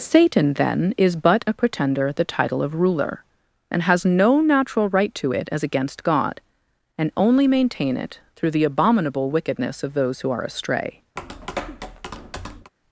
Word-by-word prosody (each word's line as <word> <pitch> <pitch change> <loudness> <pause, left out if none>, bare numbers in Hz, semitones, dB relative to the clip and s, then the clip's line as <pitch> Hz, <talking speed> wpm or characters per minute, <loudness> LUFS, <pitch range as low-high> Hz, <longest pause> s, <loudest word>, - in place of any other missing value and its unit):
Satan 320 - +4
then 180 +7 0
is 185 -2 +3
but 170 +7 +3
a 215 - 0
pretender 140 - -1
the 170 +4 -1
title 130 -4 -2
of 145 +3 -4
ruler, 175 -3 -1 0.5
and 175 - -1
has 180 0 +3
no 195 +10 +4
natural 270 -8 +2
right 195 +1 +1
to 140 - -3
it - - -3
as 150 +1 -4
against 135 -2 -4
God, - - 0 0.6
and 155 -1 -2
only 250 +9 +4
maintain 250 - +1
it - - -10 0.2
through 165 +1 -2
the 155 0 +1
abominable 145 - +1
wickedness 160 0 -3
of 140 -1 -5
those 130 -3 -2
who 130 - -2
are 120 - -4
astray. - - -5
170 Hz, 155 wpm, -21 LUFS, 140-215 Hz, 0.6 s, Satan